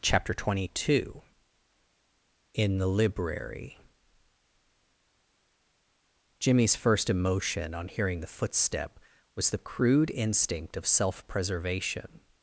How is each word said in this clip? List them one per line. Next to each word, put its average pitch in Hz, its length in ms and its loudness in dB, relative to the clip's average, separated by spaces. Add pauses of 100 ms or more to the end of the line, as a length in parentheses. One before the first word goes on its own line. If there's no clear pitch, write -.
CHAPTER - 300 2
twenty 98 580 -2
two 139 300 0 (1300)
IN 98 240 2
THE 95 80 2
LIBRARY 95 880 -2 (2500)
Jimmy's 123 360 4
first - 320 2
emotion 90 680 0
on 85 120 -8
hearing 92 340 -4
the 80 60 -8
footstep - 720 -4 (360)
was - 160 0
the 107 80 -2
crude 135 520 2
instinct 101 680 -2
of - 100 -6
self - 400 0
preservation. 90 920 -4 (220)